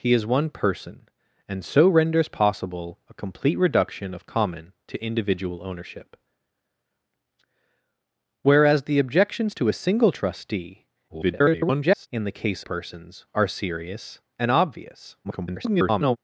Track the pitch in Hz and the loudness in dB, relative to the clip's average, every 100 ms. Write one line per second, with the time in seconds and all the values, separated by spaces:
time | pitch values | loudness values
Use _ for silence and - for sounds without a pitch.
0 | 123 120 107 131 156 - 104 90 - 90 | 4 2 2 0 0 0 -2 -2 -10 -18
1 | _ _ _ _ - 98 - 139 180 165 | _ _ _ _ -8 -8 2 4 6 6
2 | 160 160 160 - 104 - 92 87 85 87 | 4 0 -2 2 0 0 -8 -8 -10 -12
3 | _ - 98 - 139 175 180 104 92 - | _ -10 -10 -2 -2 0 2 2 0 -6
4 | 95 87 - 117 104 82 85 _ _ - | -10 -10 -6 -2 -2 -4 -14 _ _ -8
5 | 113 113 104 90 92 87 95 90 87 - | -4 -4 -2 -2 -2 -6 -10 -10 -12 -18
6 | - - _ _ _ _ _ _ _ _ | -20 -20 _ _ _ _ _ _ _ _
7 | _ _ _ _ _ _ _ _ _ _ | _ _ _ _ _ _ _ _ _ _
8 | _ _ _ _ 135 143 147 147 131 143 | _ _ _ _ 4 6 6 4 2 0
9 | 131 151 208 - 220 - 113 - - 220 | 2 2 2 0 -4 0 0 2 0 4
10 | 226 - 95 - - 101 85 95 _ _ | 2 2 -4 -6 -6 -6 -6 -18 _ _
11 | _ - 180 - 147 156 165 143 143 202 | _ 0 0 2 2 2 0 0 0 -2
12 | - 120 104 - 110 92 - 87 - 85 | -2 -6 -6 -4 -4 -4 -6 -8 -8 -16
13 | 87 - _ 104 101 - 95 82 85 104 | -18 -20 _ 0 0 0 -6 -4 -8 -12
14 | - - _ - 120 135 175 - 82 - | -14 -20 _ -4 2 2 2 -4 -18 -20
15 | - - - - 90 92 233 196 95 104 | -20 -14 -10 -8 -8 -6 -2 0 2 2
16 | 139 120 | 0 0